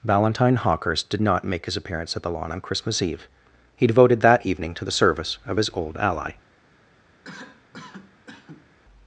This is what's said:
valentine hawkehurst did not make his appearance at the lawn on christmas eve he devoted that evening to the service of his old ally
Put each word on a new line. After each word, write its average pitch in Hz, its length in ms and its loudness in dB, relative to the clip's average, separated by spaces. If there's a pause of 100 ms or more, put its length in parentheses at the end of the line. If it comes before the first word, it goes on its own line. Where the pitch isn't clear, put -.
valentine 110 540 2
hawkehurst 82 520 -2
did 104 120 -4
not 104 240 0
make 92 220 -6
his 90 100 -6
appearance 82 400 -8
at - 80 -8
the 87 60 -6
lawn 82 220 -8
on 90 100 -8
christmas - 400 -6
eve 80 260 -6 (480)
he 123 120 2
devoted 117 340 6
that 120 240 6
evening 87 300 -4
to - 100 -8
the 98 80 -6
service 80 460 0 (100)
of 95 100 -2
his 104 180 -2
old 78 240 -8
ally 80 340 -2 (2750)